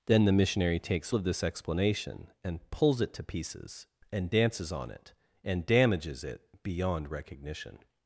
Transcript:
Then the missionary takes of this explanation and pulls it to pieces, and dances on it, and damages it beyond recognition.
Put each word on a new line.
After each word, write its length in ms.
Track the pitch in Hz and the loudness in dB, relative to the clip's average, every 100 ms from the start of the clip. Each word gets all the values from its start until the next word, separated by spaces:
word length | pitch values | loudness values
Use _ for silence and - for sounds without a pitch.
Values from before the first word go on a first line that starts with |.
| - | 4
Then 180 | 113 | 6
the 60 | 104 | 8
missionary 480 | 98 95 104 87 85 | 6 4 4 2 0
takes 320 | - 87 - | 0 -4 -2
of 80 | 113 | -2
this 200 | 92 85 | 0 -2
explanation 840 | 85 - - 82 104 104 - 50 - _ | -4 -4 -4 0 2 0 -6 -12 -16 _
and 260 | 92 82 - | -8 -8 -10
pulls 300 | - 156 127 | 2 2 2
it 120 | 113 | -2
to 80 | - | -4
pieces, 640 | - 85 78 - - - - _ _ | -8 -8 -8 -12 -16 -18 -20 _ _
and 220 | 104 87 | -6 0
dances 420 | 110 117 - 85 | 2 2 0 -6
on 180 | 80 60 | -6 -8
it, 220 | 50 - _ _ _ | -14 -20 _ _ _
and 220 | - 90 82 | -4 -4 2
damages 580 | 117 127 90 78 65 | 4 6 2 -2 -8
it 380 | 73 58 _ - | -10 -12 _ -10
beyond 480 | 101 87 92 82 73 | -6 -2 -2 -2 -4
recognition. 680 | 73 - 69 71 76 - 50 _ _ | -8 -10 -14 -10 -10 -12 -16 _ _